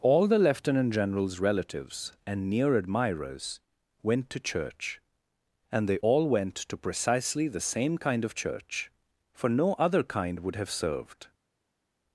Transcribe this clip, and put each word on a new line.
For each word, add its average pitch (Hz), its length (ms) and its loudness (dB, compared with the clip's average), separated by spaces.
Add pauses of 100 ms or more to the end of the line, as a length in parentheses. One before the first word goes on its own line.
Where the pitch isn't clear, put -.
All 147 220 8
the 214 140 4
Lieutenant 135 540 4
General's 98 460 0
relatives 90 720 -2 (120)
and 98 240 -4
near 127 260 2
admirers 90 840 -4 (420)
went 123 300 0
to 123 80 -8
church, - 600 -6 (720)
and 107 160 0
they 98 120 2
all 143 280 2
went 98 260 0 (140)
to - 80 -6
precisely 127 720 -2
the 95 140 -6
same 143 340 -2
kind 123 260 -2
of 113 140 -4
church, - 560 -8 (420)
for - 160 -2
no 151 260 2
other 170 280 2
kind 90 380 -4
would 87 160 -4
have 101 140 -6
served. - 580 -6 (880)